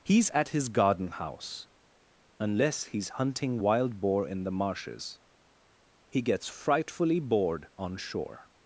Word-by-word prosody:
He's 215 +2 +6
at 150 -1 +2
his 145 -5 0
garden 100 -3 +3
house, - - -8 0.7
unless 110 +8 +2
he's 105 -1 -5
hunting 130 -3 -1
wild 110 +2 +3
boar 100 0 +1
in 95 -1 -5
the 95 - -3
marshes. 95 0 -4 0.9
He - - +1
gets - - 0
frightfully 165 +1 +1
bored 105 - +1
on 95 0 -6
shore." - - -7
105 Hz, 130 wpm, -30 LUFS, 95-135 Hz, 0.9 s, He's